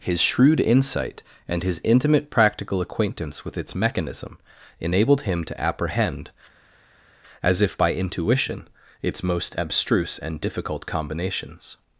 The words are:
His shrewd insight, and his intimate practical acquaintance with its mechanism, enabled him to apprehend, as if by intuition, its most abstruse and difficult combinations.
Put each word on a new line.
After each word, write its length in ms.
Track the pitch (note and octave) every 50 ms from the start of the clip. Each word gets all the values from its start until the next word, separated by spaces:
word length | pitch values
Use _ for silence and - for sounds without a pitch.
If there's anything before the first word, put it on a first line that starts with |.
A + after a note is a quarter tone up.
His 180 | - F#2+ F2+ E2+
shrewd 400 | - - - - B2+ D3 D#3 C#3
insight, 600 | - - A#2+ C3 C3+ - - D2+ C2 A1+ - - - - - _ _
and 140 | - F2 F2
his 180 | F#2 F#2 F2 E2 -
intimate 480 | - A#2 B2+ - D3 D3+ D3 D3 -
practical 500 | - B2 A2 G#2+ - - G#2 - G2 F#2
acquaintance 640 | F2+ - - - - F#2 - - F2 D2+ C#2+ - -
with 100 | E2+ -
its 200 | F2 D#2 - -
mechanism, 640 | F#2 G#2+ A2+ - G2+ E2 C#2+ C#2 - - - - - _ _ - - - - _ _
enabled 420 | - E2+ F2 F#2+ A2+ C3 C#3+ C#3
him 220 | - G#2 F2+ E2+ E2
to 180 | - - -
apprehend, 680 | C#2 E2 - - - D#2+ - A#2+ A2 F2+ C#2+ C#2+ D2 - _ _ - - _ _ _ _ _ _ _ _ _ _ _ _ _ _ _ - - -
as 220 | - F2+ F#2 F#2 G#2
if 160 | F#2 -
by 160 | - F2 E2+ D2+
intuition, 760 | E2 F#2 F2+ - - E2 F#2 B2 C3+ - - G2+ - - - _ _ _ - _ _
its 220 | - - - - -
most 320 | F2+ F2 E2+ - - -
abstruse 600 | - E2+ D#2+ - - - - A#2+ F#2+ E2+ - -
and 240 | - - D#2+ D#2+ D2+
difficult 440 | - F#2 - F2+ - - D#2 D2+ -
combinations. 920 | - - D#2+ D#2 D2+ E2 E2 F2 F#2+ - - - - E2+ - - - - _ _ _ _